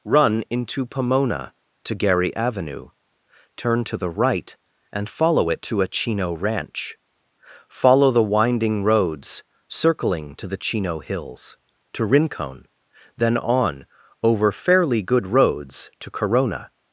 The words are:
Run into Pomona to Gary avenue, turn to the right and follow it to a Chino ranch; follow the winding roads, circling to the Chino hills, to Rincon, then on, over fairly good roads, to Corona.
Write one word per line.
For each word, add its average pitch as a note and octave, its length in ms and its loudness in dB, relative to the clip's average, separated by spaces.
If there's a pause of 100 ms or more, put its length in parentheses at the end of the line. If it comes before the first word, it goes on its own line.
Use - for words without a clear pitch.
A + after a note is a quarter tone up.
Run A2+ 460 4
into B2 360 -4
Pomona B2 680 -2 (300)
to - 120 -6
Gary F2+ 400 2
avenue, E2+ 540 -4 (640)
turn A#2+ 300 0
to - 120 -6
the F2+ 120 -4
right G2+ 460 -2 (360)
and G#2 160 -4
follow D3 420 2
it E2 140 -2
to G#2 180 -2
a F#2 60 2
Chino G2 460 -4
ranch; F#2 640 -6 (720)
follow C3+ 420 4
the A#2 120 4
winding G#2+ 600 2
roads, F#2+ 600 0 (240)
circling F#2 680 -2
to - 120 -10
the F#2 100 -6
Chino F#2 420 -4
hills, D2 580 -8 (360)
to A#2 120 -2
Rincon, G2 640 0 (500)
then A#2 200 2
on, G2 480 0 (380)
over G#2+ 280 4
fairly E3 520 0
good A2 240 0
roads, E2 720 0
to - 100 -14
Corona. G#2 640 -2 (220)